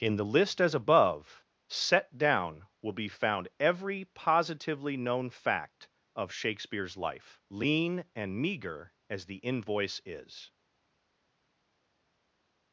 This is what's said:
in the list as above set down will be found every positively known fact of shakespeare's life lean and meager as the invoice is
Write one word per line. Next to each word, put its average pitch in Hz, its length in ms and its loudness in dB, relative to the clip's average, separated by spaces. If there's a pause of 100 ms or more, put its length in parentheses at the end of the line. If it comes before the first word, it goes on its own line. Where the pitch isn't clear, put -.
in 107 140 2
the 101 100 0
list 151 340 4
as 175 160 4
above 110 680 4 (240)
set - 500 0
down 92 460 2 (180)
will 107 120 -4
be 107 160 -4
found 101 400 0 (100)
every 190 460 0
positively 156 920 0
known 123 340 0
fact - 600 -4 (260)
of 98 160 -4
shakespeare's 101 640 -4
life 80 540 -8
lean 156 560 0 (100)
and 104 240 -4
meager 98 540 -6 (160)
as 95 160 -8
the 98 100 -10
invoice 104 680 -2
is - 460 -14 (2250)